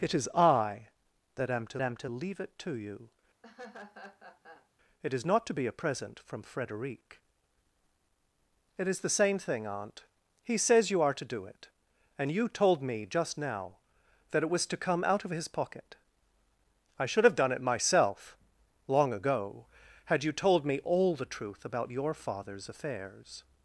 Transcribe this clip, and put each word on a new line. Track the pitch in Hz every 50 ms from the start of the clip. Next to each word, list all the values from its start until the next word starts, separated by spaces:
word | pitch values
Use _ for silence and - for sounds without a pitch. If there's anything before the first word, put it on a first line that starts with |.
"It | - 156 -
is | 151 117 - -
I | 165 175 165 143 120 107 107 101 107 110 _ _ _ _ _ _ _ _ _ _
that | - 131 123
am | 123 120 113
to | - - 131
am | 135 127 120
to | - -
leave | 131 117 123 165 190 196 -
it | 190 - _ -
to | - 185 143
you. | 117 104 104 101 98 117 113 _ _ _ _ _ _ - 226 - - 247 220 - 214 208 202 _ 185 196 202 - _ - 180 - _ _ 160 165 - _ _ _ _ _ _ _ _
It | - 147
is | 131 127 117
not | 165 196 233 -
to | - -
be | 147 127
a | 110
present | - - - 156 131 - 110 101 - -
from | - - - 113
Frederic." | 101 - - 143 123 110 107 107 123 139 117 - _ _ - _ _ _ _ _ _ _ _ _ _ _ _ _ _ _ _ _ _ _ _ _ _ _ _ _ _ _ _ _ _ _ _ -
"It | 185 190
is | 185 -
the | - 165
same | - - 208 202 196 190
thing, | - - 143 113 110
aunt. | 104 101 101 101 110 _ - - _ _ _ _ _ _ _
He | _ - 233
says | 208 - - 233 226 214 180
you | 202 175
are | 156 143
to | 135 - 139
do | 117 127 107 92
it; | 101 - _ - - _ _ _ _ _ _ _ _ _ -
and | 139 139
you | 160 208 247 226
told | - - 202 190 180 143
me | 135 123 117 107 107
just | 98 - 170 165 - -
now | 151 147 139 113 98 92 90 - _ _ _ _ _ _ _ _ _ _ _
that | - 156
it | 156 160
was | 175 170 - -
to | - 165
come | - 185 175 175 -
out | 170 190 208 -
of | 185
his | 170 165 160 -
pocket." | - - 135 - - - _ _ - _ _ _ _ _ _ _ _ _ _ _ _ _ _ _ _ _ _ _ _ -
"I | 135
should | 120 - 220 208
have | 240 175
done | - 135 127
it | 127 131
myself | 127 127 120 104 - - 190 175 131 101 98 - - - - _ _ _ _ _ _ _ _ _ _ -
long | 135 143 147 127
ago, | 120 101 131 139 139 113 98 101 113 113 113 _ _ - - - - - _
had | - 170 135 139
you | 156
told | 147 - 175 196 180 165 139
me | 147 135 143
all | - - 175 180 190 185 165
the | 127 165
truth | - - - 117 104 98 - -
about | 117 117 120 117 113
your | 120 127 139 156 156
father's | - - - 104 98 98 104 101 98 95 -
affairs." | 107 - - 151 127 98 95 98 104 113 113 - - - _ _ _ _